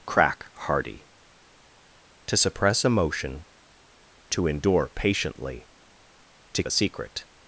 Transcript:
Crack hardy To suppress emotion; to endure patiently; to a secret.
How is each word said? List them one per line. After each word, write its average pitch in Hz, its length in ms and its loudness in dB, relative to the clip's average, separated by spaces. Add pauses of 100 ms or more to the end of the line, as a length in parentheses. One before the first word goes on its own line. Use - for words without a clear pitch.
Crack - 480 2
hardy 64 540 -4 (1200)
To - 100 -2
suppress - 460 2
emotion; 82 640 0 (840)
to 87 160 0
endure 76 460 2
patiently; 67 760 -4 (880)
to 92 140 -2
a 73 40 -6
secret. - 540 -4 (240)